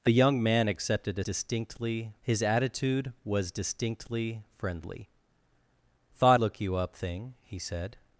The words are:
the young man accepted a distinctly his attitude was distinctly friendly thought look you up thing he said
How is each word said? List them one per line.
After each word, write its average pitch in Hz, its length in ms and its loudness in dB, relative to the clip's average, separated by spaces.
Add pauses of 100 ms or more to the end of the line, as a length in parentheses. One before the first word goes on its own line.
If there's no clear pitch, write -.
the 120 80 4
young 127 300 4
man 113 260 4
accepted 104 520 -2
a 95 40 -2
distinctly 113 1040 -6
his 113 180 0
attitude 131 720 0 (100)
was 101 260 0
distinctly 113 920 -6 (120)
friendly 87 520 -6 (1040)
thought 127 260 6
look 110 220 0
you 92 160 -2
up 90 180 -2
thing 95 400 -8 (100)
he 92 160 -12
said 90 380 -8 (220)